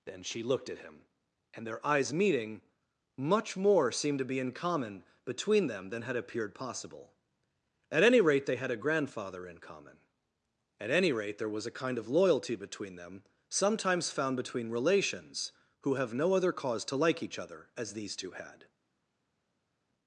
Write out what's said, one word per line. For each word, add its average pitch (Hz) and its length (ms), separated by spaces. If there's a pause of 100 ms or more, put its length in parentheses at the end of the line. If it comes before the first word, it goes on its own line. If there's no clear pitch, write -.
Then 92 180
she 117 200
looked 123 260
at 85 100
him, 78 240 (500)
and 117 120
their 113 200
eyes 143 280
meeting, 131 480 (560)
much 185 380
more 185 360
seemed 143 280
to 131 60
be 131 140
in 127 120
common 123 520 (220)
between 208 420
them 95 220
than 113 140
had 127 120
appeared 110 400
possible. 80 560 (800)
At 156 120
any 240 180
rate 143 240
they 139 100
had 127 160
a 117 60
grandfather 104 720
in 82 120
common; 73 400 (800)
at 104 100
any 170 220
rate 107 260
there 110 140
was 107 160
a 117 100
kind 127 220
of 107 100
loyalty 147 460
between 98 400
them 90 260 (260)
sometimes 190 600
found 135 280
between 120 340
relations 117 800 (300)
who 139 120
have 123 220
no 165 180
other 185 180
cause 117 340
to - 100
like 160 260
each 107 160
other, 85 400
as 107 160
these 104 220
two 90 160
had. 73 340 (1400)